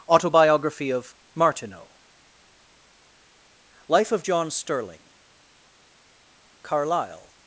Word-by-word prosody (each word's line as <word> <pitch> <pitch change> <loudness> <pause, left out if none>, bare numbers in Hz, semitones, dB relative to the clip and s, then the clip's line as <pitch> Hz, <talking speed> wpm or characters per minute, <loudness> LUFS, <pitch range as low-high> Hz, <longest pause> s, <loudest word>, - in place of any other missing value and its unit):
Autobiography 155 -4 +4
of 125 -1 -5 0.2
Martineau. 165 -3 -2 1.9
"Life 190 +9 +3
of 215 -7 -1
John 165 -1 -1
Sterling," - - -6 1.5
Carlyle. 150 +3 -4
160 Hz, 65 wpm, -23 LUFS, 150-170 Hz, 1.9 s, Autobiography